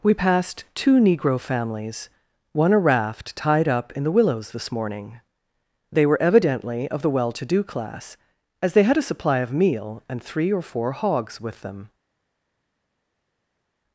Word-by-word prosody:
We 215 0 +5
passed 180 -2 0
two 270 -1 +4
negro 170 - +3
families 115 -4 -6 0.4
one 160 +5 +3
a 210 - +6
raft 125 - 0
tied 155 +1 +1
up 120 -3 -1
in 140 +1 -5
the 155 - -1
willows 165 - +2
this 115 +2 -8
morning. 110 -1 -7 0.7
They 155 -2 +4
were 150 +1 +2
evidently 135 - +2
of 150 - -6
the 160 - +1
well 125 -4 -1
to - - -8
do 190 +4 +1
class, - - -10 0.5
as 185 -2 0
they 210 - +7
had 270 +8 +3
a 310 - -1
supply 140 -5 0
of 125 -1 -4
meal 115 - -1
and 125 -3 -9
three 170 +6 -2
or 195 - -1
four 120 -5 -5
hogs 130 - -3
with 115 -1 -10
them. 100 +2 -13
140 Hz, 165 wpm, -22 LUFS, 115-180 Hz, 0.7 s, they